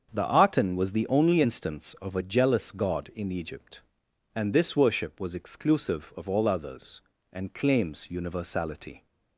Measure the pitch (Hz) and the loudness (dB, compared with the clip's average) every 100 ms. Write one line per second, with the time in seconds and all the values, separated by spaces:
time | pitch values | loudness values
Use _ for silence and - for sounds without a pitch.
0 | _ - 80 135 196 - 98 90 95 107 | _ -4 2 6 6 4 0 0 0 0
1 | 110 139 165 175 131 - - - - - | 0 2 4 4 2 0 -4 -6 -8 -8
2 | 98 92 92 107 131 117 - 98 101 78 | -4 -4 0 2 4 2 -2 -2 -2 -2
3 | 71 110 101 92 82 65 _ - _ _ | -4 -8 -4 -4 -6 -12 _ -20 _ _
4 | _ _ _ 113 104 127 170 143 127 - | _ _ _ -4 2 2 2 4 4 4
5 | 82 _ 92 87 - - 151 151 - 82 | -6 _ -6 -6 -10 -4 0 2 2 -4
6 | - - 92 98 110 92 71 64 - - | -4 -12 -2 0 2 0 -4 -14 -16 -18
7 | _ _ _ 92 95 - 143 131 87 73 | _ _ _ -10 -10 -2 2 2 0 -6
8 | - 87 87 87 85 92 80 73 - 67 | -8 -6 -4 -4 -4 -4 -4 -8 -14 -16
9 | _ _ _ | _ _ _